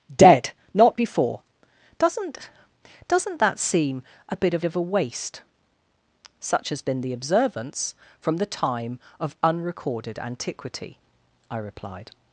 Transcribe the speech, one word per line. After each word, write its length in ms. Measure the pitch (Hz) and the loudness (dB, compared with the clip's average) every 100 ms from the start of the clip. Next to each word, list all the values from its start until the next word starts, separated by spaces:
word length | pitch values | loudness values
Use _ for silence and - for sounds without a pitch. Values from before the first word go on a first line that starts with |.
| _ | _
"Dead! 340 | 135 185 135 - - _ | 10 10 10 2 -16 _
not 240 | 190 233 | 4 4
before? 460 | - 233 - 120 110 _ _ _ _ _ _ | 4 -2 0 -2 -2 _ _ _ _ _ _
Doesn't 520 | 339 - 370 - - - _ _ - - - | 0 0 -10 -10 -20 -20 _ _ -20 -20 -2
doesn't 300 | 359 403 339 | -2 -2 0
that 200 | 208 143 | 0 0
seem 420 | - 180 147 131 - - - | 0 0 0 -4 -10 -20 -12
a 80 | 185 | -2
bit 160 | 185 | 0
of 120 | 165 | 0
of 120 | 170 | -2
a 60 | 180 | -2
waste?" 640 | 175 202 131 - - - _ _ _ _ _ _ _ _ - _ | -2 -2 -2 -6 -12 -14 _ _ _ _ _ _ _ _ -20 _
"Such 300 | - 170 - | -4 -4 -2
has 120 | 147 | -6
been 220 | - 131 | -4 -4
the 100 | 127 | -4
observance 800 | 123 135 196 262 113 127 - - - - _ | -8 0 2 2 -4 -10 -8 -10 -10 -20 _
from 180 | - 165 | -4 -2
the 100 | 202 | -4
time 520 | - 147 120 117 123 - _ | -2 -2 -2 -6 -10 -14 _
of 160 | 156 - | -8 0
unrecorded 760 | 165 165 170 175 147 117 110 107 | 0 0 -4 -6 -6 -4 -6 -8
antiquity," 840 | 120 123 - - 123 - - - _ _ _ _ _ | -8 -8 -8 -8 -12 -12 -14 -16 _ _ _ _ _
I 80 | 120 | -10
replied. 520 | 104 - 101 95 - - _ | -10 -12 -12 -12 -16 -20 _